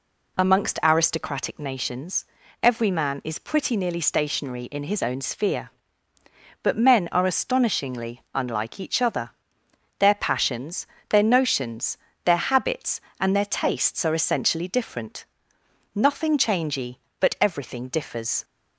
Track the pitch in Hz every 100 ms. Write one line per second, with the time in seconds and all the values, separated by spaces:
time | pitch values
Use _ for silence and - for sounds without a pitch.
0 | _ _ _ - 185 190 - - 160 160
1 | 156 156 - 139 - - 143 131 - 123
2 | 165 - - _ - _ 233 233 220 180
3 | 147 139 - - - 302 - 226 180 170
4 | - 156 151 - 139 123 123 143 143 202
5 | 120 127 - - 202 135 123 _ _ _
6 | _ _ _ _ - - 135 - 247 240
7 | 175 - 185 - - 262 240 - 135 123
8 | 117 120 _ 139 127 110 110 - 196 -
9 | 240 135 117 _ _ _ _ _ _ _
10 | 196 202 - 131 - 117 143 - - _
11 | _ 208 214 254 262 - 117 113 - -
12 | _ _ - 170 - 269 - - - -
13 | - _ 190 196 202 - - 135 - -
14 | 160 160 - 143 117 160 180 254 - -
15 | 110 - - _ _ _ _ _ _ 196
16 | 269 - 311 302 - 185 156 143 123 123
17 | _ _ 185 - 202 156 131 123 127 151
18 | - 120 113 - - _ _